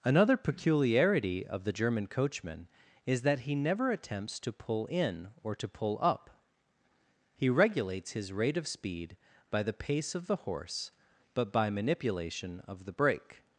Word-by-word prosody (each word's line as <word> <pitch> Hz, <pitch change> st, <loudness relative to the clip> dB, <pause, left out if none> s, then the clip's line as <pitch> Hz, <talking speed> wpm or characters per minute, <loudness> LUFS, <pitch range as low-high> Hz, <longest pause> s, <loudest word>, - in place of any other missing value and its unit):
Another 200 Hz, -, +7 dB
peculiarity 140 Hz, -, +3 dB
of 95 Hz, -1 st, -7 dB
the 105 Hz, -, 0 dB
German 110 Hz, -2 st, 0 dB
coachman 90 Hz, -, -3 dB, 0.4 s
is 130 Hz, -1 st, +1 dB
that 145 Hz, 0 st, +3 dB
he 145 Hz, +3 st, -2 dB
never 185 Hz, -, +2 dB
attempts 105 Hz, -, -5 dB
to 120 Hz, -, -5 dB
pull 110 Hz, -1 st, -4 dB
in 100 Hz, -, -2 dB
or 110 Hz, -1 st, -3 dB
to -, -, -6 dB
pull 105 Hz, -1 st, -3 dB
up. -, -, +2 dB, 1.1 s
He 130 Hz, -, +2 dB
regulates 95 Hz, -, +3 dB
his 100 Hz, -4 st, -6 dB
rate 115 Hz, -, +1 dB
of 160 Hz, -2 st, -3 dB
speed, 90 Hz, -, -6 dB, 0.3 s
by 105 Hz, 0 st, +1 dB
the 110 Hz, 0 st, -2 dB
pace 145 Hz, -, -2 dB
of 180 Hz, -1 st, -6 dB
the 205 Hz, -, +1 dB
horse, -, -, -6 dB, 0.4 s
but 120 Hz, -5 st, -1 dB
by 110 Hz, -2 st, +3 dB
manipulation 100 Hz, -, -2 dB
of 95 Hz, -1 st, -12 dB
the 100 Hz, -, -8 dB
brake. -, -, +1 dB
115 Hz, 160 wpm, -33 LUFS, 100-150 Hz, 1.1 s, Another